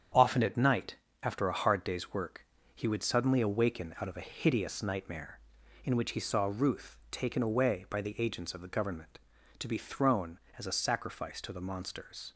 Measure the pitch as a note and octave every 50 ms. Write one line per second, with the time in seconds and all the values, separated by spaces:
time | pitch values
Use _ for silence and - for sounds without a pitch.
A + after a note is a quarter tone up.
0 | _ _ - B2+ B2+ A#2+ - C3 A#2+ G2 - A#2 B2 C#3 B2+ G2 - - - _
1 | _ _ _ _ - B2 - - G2+ F#2 F2 - - A2 G#2 F#2+ - - F2+ F2
2 | - - - G2+ F2+ D#2+ _ - - _ _ _ _ _ _ - - A2+ G#2+ G#2
3 | - - - A#2+ A#2+ C3 C3 B2+ A2+ G#2 G2+ A2 A#2 A#2+ - - F2 E2 D#2+ -
4 | G2+ F#2+ - F2+ - - - - - E3 C3 A2 F2+ D#2+ - - A2 G2+ F#2+ G2
5 | - - E2+ D#2+ C#2+ - - - - - - - - - - - - D3 B2 A#2+
6 | A#2 - - A2+ - - - G#2+ G2+ G2+ G2+ G#2+ C#3 D3 - - - - - -
7 | - - - - - A#2+ - C#3 A#2+ A2 A2 B2 C3 B2+ G#2 - - - - G#2
8 | G2 G#2+ G#2 - A#2 A2+ - - E2+ - - F2 F2 F2+ - A#2 G2+ G2 F2 D#2+
9 | D#2+ - _ - _ _ _ _ _ - - - - A2+ A#2 G#2+ - - - -
10 | C#3 C3+ B2 G#2 F2 E2+ E2+ - _ - - - F#2+ F#2+ - - - - A#2+ -
11 | - - - - E2+ D#2+ - - - - F#2 F2+ F2+ F#2+ F#2+ F#2 F#2 - - -
12 | - - - - - - -